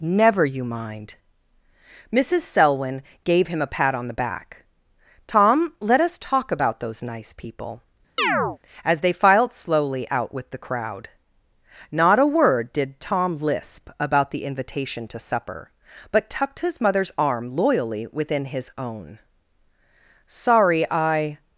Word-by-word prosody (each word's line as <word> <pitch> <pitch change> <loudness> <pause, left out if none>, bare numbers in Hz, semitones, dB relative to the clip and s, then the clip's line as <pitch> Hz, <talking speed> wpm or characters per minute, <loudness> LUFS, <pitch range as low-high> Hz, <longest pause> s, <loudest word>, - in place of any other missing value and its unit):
"Never 195 0 +4
you 135 -1 -6
mind." 115 -3 -9 1.0
Missus 275 +9 +4
Selwyn 135 - +3 0.2
gave 175 0 +3
him 165 -3 -4
a 145 - -1
pat 135 0 0
on 120 -1 -6
the 120 - -9
back. - - -7 0.6
"Tom, 245 +11 +4
let 240 +7 +4
us 345 +1 +2
talk 265 -1 -2
about 115 0 -1
those 115 -1 -6
nice 115 -2 -7
people," 115 - -13 1.0
as 165 -2 +2
they 180 -1 +2
filed 200 +6 +5
slowly 150 - 0
out - - -3
with - - -10
the - - -11
crowd. - - -8 0.8
Not 170 +7 +5
a 280 - +6
word 290 - +2
did 135 -2 -4
Tom 180 -2 -1
lisp 150 0 -2
about 140 -1 +1
the - - -6
invitation 135 -3 -6
to - - -10
supper, - - -4 0.4
but 215 +1 +1
tucked 275 0 -4
his 345 -5 -3
mother's 195 -3 +1
arm 125 -4 -2
loyally 115 - -1
within 150 -1 -4
his 130 -2 -5
own. 110 - -11 1.1
"Sorry 200 -9 +4
I 155 -2 -1
155 Hz, 140 wpm, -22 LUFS, 130-210 Hz, 1.1 s, a